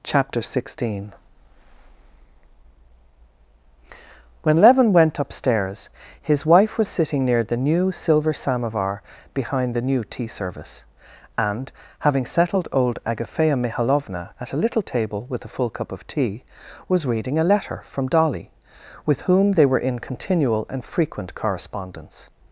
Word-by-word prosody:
Chapter 135 -4 +1
sixteen 110 -4 -1 3.3
When 155 0 +3
Levin 235 +2 +7
went 160 -3 +5
upstairs, 110 -8 0 0.3
his 150 -2 +1
wife 185 +8 +5
was 220 - +4
sitting 150 -7 +2
near 120 -2 +2
the 120 +2 -3
new 165 +9 +1
silver 155 -3 +2
samovar 110 -8 0 0.3
behind 130 -2 -2
the 120 - 0
new 130 -1 -1
tea 120 +3 -6
service, 95 -5 -7 0.5
and, 105 +6 -2 0.3
having 135 -3 +1
settled 175 +5 +2
old 125 -3 +1
Agafea 115 +7 -1
Mihalovna 120 -6 -2
at 125 - -8
a 145 - -1
little 230 -1 +1
table 110 - -4
with 125 -3 -6
a - - -14
full 125 -2 -2
cup - - -8
of 95 - -11
tea, 120 -6 -2 0.5
was 180 -4 +2
reading 125 +4 -2
a 165 +4 +3
letter 205 0 0
from 130 -1 -5
Dolly, 160 -1 +1 0.5
with 150 -3 0
whom 195 +2 +3
they 160 -7 +6
were 130 -1 +2
in 125 -1 -3
continual 130 - -1
and 130 -2 -6
frequent 105 - -4
correspondence. 95 -5 -5
130 Hz, 135 wpm, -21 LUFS, 115-155 Hz, 3.3 s, Levin